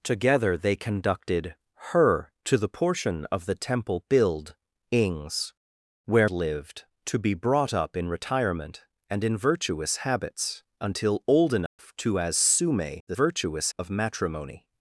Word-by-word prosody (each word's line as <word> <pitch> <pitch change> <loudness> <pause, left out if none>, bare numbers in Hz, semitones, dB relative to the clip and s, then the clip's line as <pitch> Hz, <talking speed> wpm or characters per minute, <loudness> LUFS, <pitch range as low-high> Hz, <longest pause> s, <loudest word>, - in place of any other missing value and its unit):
Together 125 -5 +3
they 100 +1 +1
conducted 95 -5 -2 0.4
Her - - +4
to - - +4
the - - -2
portion 165 - -1
of 95 -3 -3
the 95 - -2
temple 115 -8 -3
build 75 - +2 0.3
ings, 90 -11 0 0.5
where 110 -1 +5
lived 80 -4 -5 0.2
to - - 0
be 100 -2 0
brought 135 - +1
up 80 +2 -2
in 85 -1 -3
retirement 85 - -3 0.2
and 100 +2 -3
in 110 0 +1
virtuous 80 - 0
habits, - - -3 0.2
until 105 +1 -1
old 160 +3 +5
enough 85 - -5
to 105 -5 -1
as 85 -2 0
sume 150 - +4
the - - -7
virtuous - - 0
of 90 0 -8
matrimony. 90 -8 -4
100 Hz, 140 wpm, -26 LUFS, 85-115 Hz, 0.5 s, where